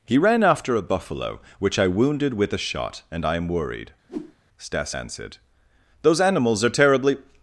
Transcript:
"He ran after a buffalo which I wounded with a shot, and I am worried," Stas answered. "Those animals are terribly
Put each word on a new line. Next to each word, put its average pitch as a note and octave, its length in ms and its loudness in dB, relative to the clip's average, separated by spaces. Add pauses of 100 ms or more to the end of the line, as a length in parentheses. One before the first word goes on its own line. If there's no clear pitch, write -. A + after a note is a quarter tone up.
"He A#2 120 2
ran A3 260 4
after D#3 320 2
a G#2+ 60 0
buffalo C2+ 580 -4 (200)
which G2 180 0
I G2 100 4
wounded C3+ 460 0
with G2+ 200 0
a G2 40 -4
shot, - 540 -8
and E2 120 -6
I D#2+ 120 0
am E2+ 120 -4
worried," C2+ 440 -6 (680)
Stas - 360 -6
answered. A#1+ 460 -12 (640)
"Those D#3+ 200 4
animals A#2+ 440 2
are A#2+ 60 2
terribly C#3 460 4 (260)